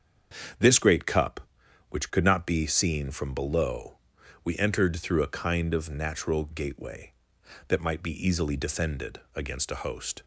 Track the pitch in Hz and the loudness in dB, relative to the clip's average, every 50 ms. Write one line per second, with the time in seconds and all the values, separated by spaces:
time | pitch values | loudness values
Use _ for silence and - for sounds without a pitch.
0 | _ _ _ _ _ _ - - - - - - - 127 127 - - 104 87 78 | _ _ _ _ _ _ -16 -16 -14 -16 -2 6 6 8 8 8 8 6 6 6
1 | - - - 92 65 - - - - _ _ _ _ _ - _ _ _ - - | 2 2 2 2 2 2 -4 -12 -18 _ _ _ _ _ -20 _ _ _ -6 -6
2 | - - - 98 85 98 95 90 87 - 85 80 78 73 - - - 87 80 73 | -6 0 0 2 4 4 4 4 2 0 0 0 0 0 0 2 2 0 0 -2
3 | 71 69 71 - 76 69 65 69 67 71 76 82 78 64 62 58 - - - _ | -4 -6 -6 -6 -6 -4 -4 -4 -2 0 2 2 2 0 -2 -6 -10 -14 -18 _
4 | _ _ _ _ - - - - _ 87 82 - 101 104 98 - 98 90 82 80 | _ _ _ _ -20 -20 -20 -6 _ -4 -2 0 0 0 2 2 2 2 2 -2
5 | - - 90 76 73 - - - - 87 87 85 82 82 82 80 78 78 71 73 | -2 0 2 2 2 0 -4 -4 -2 0 0 0 0 0 0 -2 -2 -4 -6 -4
6 | 78 78 78 - - - 80 78 76 73 78 76 73 69 - - - 58 - - | -4 -4 -6 -6 -2 0 0 0 -2 -4 -6 -6 -6 -6 -6 -8 -10 -12 -12 -12
7 | - - _ _ _ _ _ _ _ - - - - _ 90 82 82 82 80 78 | -16 -20 _ _ _ _ _ _ _ -20 -20 -20 -2 _ -2 0 0 -2 -2 -2
8 | 85 87 76 - - 92 87 82 80 73 71 71 73 78 - - 82 80 73 67 | -4 -8 -6 0 0 0 2 2 0 0 0 -2 -2 -4 -2 -2 -2 -2 -2 -6
9 | 65 53 - - - _ _ 80 71 67 65 65 - - 71 - - 69 58 - | -8 -10 -10 -14 -20 _ _ -8 -6 -6 -4 -4 -4 -4 -4 -6 -6 -6 -6 -6
10 | - - - - - | -8 -8 -10 -8 -12